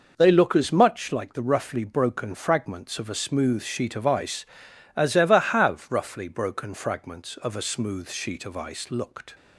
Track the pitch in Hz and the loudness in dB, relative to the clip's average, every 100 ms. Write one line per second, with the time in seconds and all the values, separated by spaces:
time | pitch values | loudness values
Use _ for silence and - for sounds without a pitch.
0 | _ - 175 175 175 165 131 160 165 - | _ 6 8 8 6 4 4 6 6 4
1 | - 127 101 - 120 135 - 127 104 143 | -6 -6 -6 -8 0 0 0 -6 -4 0
2 | 123 - 110 92 - 165 - 90 90 - | 0 0 -10 -6 0 0 -2 -12 -10 -10
3 | 107 101 - 139 131 113 - - 120 - | -8 -6 -2 0 2 0 -4 -6 -4 -2
4 | 127 123 - - - - - - - - | -2 -2 -4 -10 -12 -20 -20 -20 -10 -2
5 | 151 156 170 208 - 226 156 87 - 113 | 2 4 6 4 4 2 2 0 -4 -6
6 | - - 90 - 98 - 104 95 - 92 | -4 -12 -10 -6 -6 -6 -10 -6 -6 -6
7 | - 85 - - 123 107 - - 107 98 | -8 -14 -14 -8 -8 -6 -6 -4 -4 -6
8 | 87 - - 85 101 87 78 - - 120 | -8 -10 -8 -8 -10 -10 -10 -12 -8 -8
9 | - - - - _ | -8 -12 -20 -20 _